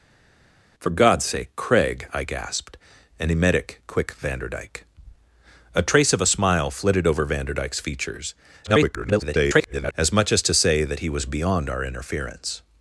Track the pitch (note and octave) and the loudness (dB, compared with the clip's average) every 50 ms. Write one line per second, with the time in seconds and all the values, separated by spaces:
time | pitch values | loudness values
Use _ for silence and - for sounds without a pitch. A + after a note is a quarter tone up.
0 | _ _ _ _ _ _ _ _ _ _ _ _ _ _ _ _ - E2+ F2 - | _ _ _ _ _ _ _ _ _ _ _ _ _ _ _ _ -4 -4 2 6
1 | A#2 A#2 G2 D2 - - - C2+ B1+ - _ - - - B2+ G#2 D2+ B1 A#1+ B1+ | 6 6 6 4 0 -4 -4 -6 -8 -8 _ -10 0 2 4 4 4 2 -2 -6
2 | - - - D2 C#2 - D2 B1+ - - - - - - - - _ - - - | -10 -8 -8 -8 -6 -6 -6 -8 -8 -8 -8 -10 -10 -12 -20 -20 _ -20 -20 -20
3 | _ _ _ - E2 D#2+ E2 E2 F2 F2+ - C#2+ - - - _ _ - - - | _ _ _ -4 -2 0 2 4 4 4 4 2 0 -4 -18 _ _ -6 -4 -4
4 | E2 - - - - C#2+ C2 B1+ B1+ A#1 - - - - _ - - _ _ - | -4 -4 -8 -8 -6 -6 -6 -6 -6 -8 -8 -10 -10 -14 _ -20 -20 _ _ -20
5 | - - - _ _ _ _ _ _ - - - _ _ - E2 E2+ - - D3 | -20 -20 -20 _ _ _ _ _ _ -20 -20 -20 _ _ -2 -2 0 4 4 4
6 | D3 - - F#2+ F#2 - - - G2+ F#2+ F2+ E2 D2 C#2 - - - G2 F#2+ F#2 | 4 4 2 2 2 0 2 2 2 2 4 2 0 -2 -4 0 0 2 2 4
7 | E2 E2+ D2+ D2 D2+ D2 D#2 C#2+ C2+ C2+ C#2+ C2 C2 C2+ - - - D2+ C#2 C2+ | 2 2 2 2 0 -2 -2 -4 -4 -4 -4 -4 -4 -6 -8 -8 -6 -8 -6 -6
8 | - - - - D2 - - _ _ - - - _ - G#2 A#2 F#2 - - - | -8 -8 -8 -10 -12 -12 -12 _ _ -20 -20 -20 _ 2 2 4 4 2 -2 -6
9 | - - G2 G#2+ E2 D2+ D2 D#2+ C#2+ C#2+ - - - - - C#2 C2+ - - - | -2 0 0 0 0 0 2 2 2 4 4 4 2 2 -8 -6 -6 -4 -2 0
10 | E2 - - G#2 G#2 - A2+ F#2+ - - E2 - - F2+ D#2 D2+ D2+ C#2 C#2+ - | 0 2 2 2 2 2 0 0 2 2 0 2 4 4 2 2 0 -2 -4 -4
11 | E2+ E2 C#2+ C#2+ C2 C2 C#2 D2 D#2+ F#2 F#2+ F2 D2 C2+ B1+ C2 C2 C2 C2 B1 | -4 -4 -4 -4 -4 -4 -4 -2 0 0 0 0 -2 -2 -4 -4 -6 -6 -8 -10
12 | - - E2+ D#2 C2+ A#1+ - - - - - - _ _ _ _ | -8 -8 -6 -6 -6 -8 -12 -10 -10 -10 -10 -10 _ _ _ _